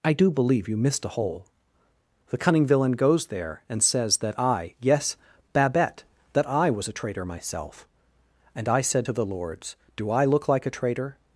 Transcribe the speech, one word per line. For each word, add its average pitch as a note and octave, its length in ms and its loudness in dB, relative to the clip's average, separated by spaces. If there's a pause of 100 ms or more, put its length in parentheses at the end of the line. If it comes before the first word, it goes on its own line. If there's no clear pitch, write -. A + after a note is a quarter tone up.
I D#3+ 100 4
do F#3 180 4
believe B2+ 360 2
you A2 100 -4
missed B2+ 280 0
a G2 40 -6
hole. F#2 360 -6 (840)
The - 80 -4
cunning D#3+ 280 4
villain C3+ 280 2
goes C#3 340 2
there E2+ 420 -8
and A2+ 140 0
says A#2 340 0
that G#2+ 240 -4
I A#2 420 -2
yes, C#3 360 0 (360)
Babette C#3 520 2 (280)
that C#3+ 140 2
I D3+ 240 2
was G2+ 160 -4
a A2 60 -10
traitor F#2+ 320 -6
myself; E2+ 600 -10 (720)
and A#2 140 -4
I B2 120 2
said B2 240 0
to A#2+ 80 -4
the A2 120 -2
lords, F2 500 -8 (200)
'Do G#2+ 160 -4
I C3 140 2
look C#3+ 220 2
like C3+ 200 0
a B2+ 40 -4
traitor?' C3 460 -4 (180)